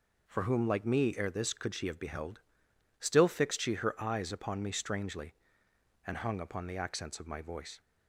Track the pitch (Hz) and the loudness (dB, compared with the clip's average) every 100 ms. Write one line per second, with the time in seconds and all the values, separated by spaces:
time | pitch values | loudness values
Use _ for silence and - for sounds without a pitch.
0 | _ _ _ - 98 123 117 104 110 131 | _ _ _ -2 2 2 4 2 4 4
1 | 127 101 98 98 117 - 117 - 92 78 | 4 2 -2 0 -2 -2 -4 -2 -4 -4
2 | 87 80 78 110 _ _ _ _ _ _ | -6 -6 -6 -8 _ _ _ _ _ _
3 | - 147 175 - 143 - - 95 110 - | 6 8 8 4 0 2 0 2 0 0
4 | 110 113 85 101 - 98 101 - - 101 | -2 -2 -2 -4 -4 -2 -2 -4 -2 -2
5 | 98 85 73 _ _ _ _ _ _ _ | -2 -6 -10 _ _ _ _ _ _ _
6 | - 92 117 101 85 92 90 92 90 - | -8 -2 -2 -2 -4 -6 -4 -4 -4 -4
7 | 80 - 80 78 80 82 76 - _ _ | -6 -8 -8 -8 -6 -8 -8 -16 _ _